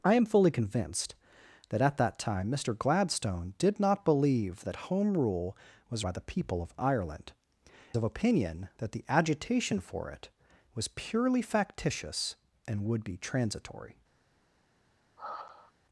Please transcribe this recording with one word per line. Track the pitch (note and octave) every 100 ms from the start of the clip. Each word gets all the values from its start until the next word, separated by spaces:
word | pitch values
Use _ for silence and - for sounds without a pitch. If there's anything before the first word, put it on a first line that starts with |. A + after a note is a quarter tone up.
I | F3+
am | A#3+
fully | A3+ G#3 F#3
convinced | C3+ G#2+ A#2+ E2+ - - - _ - - - _
that | G#2+
at | C#3 C#3
that | A#2 -
time | - G2 G2
Mister | C3+ -
Gladstone | G#2 B2+ E3+ G3 - A2 F2 F2 -
did | F#3 G3+
not | G3 G3+
believe | - C#3+ C#3+ B2+ G2 F2
that | G2+ - -
Home | F#3 G#3
Rule | F#3 A#2+ F2+ F2+ - - - _
was | A2+
by | G2
the | F2+
people | - - - F2+
of | E2+ -
Ireland | C3 B2+ F2 D2 - _ _ _ - - - A#2+
of |
opinion | A2 - A#3 G#3 E2+ D#2+ F#2+ -
that | A2
the | A2 -
agitation | C#3+ D#3+ D3 - B3 - G#3
for | - E2+ -
it | - - _ _ _ _
was | - -
purely | - - A3 B3+ B3+
factitious | G#3+ G#3+ G3 - D#3 - - - - - _ _ -
and | G#2 G#2
would | A#2
be | G#2+ F2+
transitory. | - C3 A2+ - - - G#1+ - _ _ _ _ _ _ _ _ _ _ _ _ - - - - - _ _